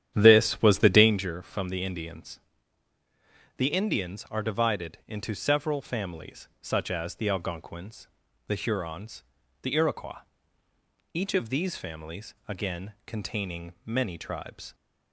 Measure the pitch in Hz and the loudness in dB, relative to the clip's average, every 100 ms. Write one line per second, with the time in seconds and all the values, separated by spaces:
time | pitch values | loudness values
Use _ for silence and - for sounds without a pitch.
0 | _ 107 107 110 - - 110 98 104 101 | _ 8 10 10 6 4 4 6 6 8
1 | 110 101 95 85 - - 92 92 92 87 | 6 4 -4 -8 -8 -8 -6 -4 -4 -6
2 | 80 82 - - _ _ _ _ _ _ | -8 -12 -16 -20 _ _ _ _ _ _
3 | _ _ _ - - - 139 170 208 131 | _ _ _ -20 -20 -4 0 0 0 -2
4 | 90 101 - 110 107 101 113 101 82 - | -4 -8 -6 -4 -2 2 2 0 -4 -10
5 | - 107 - 101 - 147 156 147 - 117 | -10 -8 -6 -4 0 0 0 -6 -4 -4
6 | 95 82 - - - _ - - - 87 | -4 -8 -12 -16 -20 _ -2 -2 0 -4
7 | 85 - 104 95 87 82 - 85 98 - | -4 -4 -2 0 -2 -8 -10 -12 -12 -16
8 | - _ _ _ - 104 - 104 82 80 | -20 _ _ _ -4 -2 0 -2 -4 -8
9 | 107 - _ _ _ _ 131 151 160 - | -12 -16 _ _ _ _ -2 0 0 -2
10 | - - _ _ _ _ _ _ _ _ | -12 -14 _ _ _ _ _ _ _ _
11 | _ 160 190 190 110 131 185 - 87 78 | _ -4 0 -2 0 -2 -2 -6 -10 -10
12 | 80 90 - _ - 95 98 87 98 - | -10 -10 -12 _ -8 -4 -4 -4 -10 -14
13 | - 110 - 104 95 85 85 - - 120 | -10 -8 -6 -6 -6 -8 -10 -14 -6 -4
14 | 113 85 - 82 80 - - _ _ _ | -4 -6 -8 -8 -8 -14 -18 _ _ _
15 | _ | _